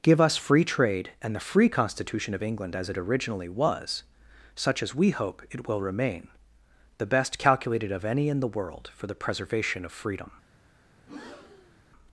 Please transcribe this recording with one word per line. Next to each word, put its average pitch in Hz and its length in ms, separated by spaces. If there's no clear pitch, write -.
'Give 160 180
us 156 140
free 156 300
trade 101 460
and 110 140
the - 100
free 226 240
Constitution 107 640
of 95 100
England 104 320
as 92 140
it 95 80
originally 95 540
was, 110 540
such - 260
as 107 140
we 190 140
hope 107 400
it - 180
will 104 140
remain, 98 480
the 113 80
best 131 320
calculated 117 540
of 95 140
any 143 240
in 143 100
the 117 140
world 98 420
for 101 120
the 98 80
preservation 101 680
of 87 80
freedom.'" 95 400